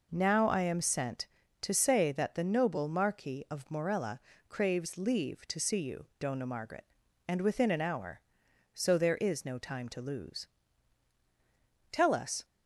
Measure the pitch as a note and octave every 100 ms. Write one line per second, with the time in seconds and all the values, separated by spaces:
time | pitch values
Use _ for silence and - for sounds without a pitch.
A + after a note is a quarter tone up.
0 | _ E3+ F#3+ G#3+ A3 F#3+ F3+ E3+ - -
1 | B2 - - _ _ _ - G3 - B3+
2 | D#3 C#3 C#3+ - F3 A3+ B3 D3+ D3 E3+
3 | G#3 G3 C#3+ C3 - D3+ - D#3 E3 G3+
4 | A2+ A2 _ - _ - G3 F3+ E3 -
5 | G3+ A#3+ B2+ - - - - G#3 C3+ F#2+
6 | - _ C#3 C3+ B2+ A#2+ A2 - _ _
7 | _ _ - F3+ G3+ G#3 A#3 D#3+ E3 D3
8 | F2+ - _ _ _ _ _ - - F3
9 | E3+ - G3+ D3+ C3+ B2+ - C3 B2 -
10 | B2+ C3+ E2 - - _ _ _ _ _
11 | _ _ _ _ _ _ _ _ _ -
12 | E4+ C#3 B2+ - - _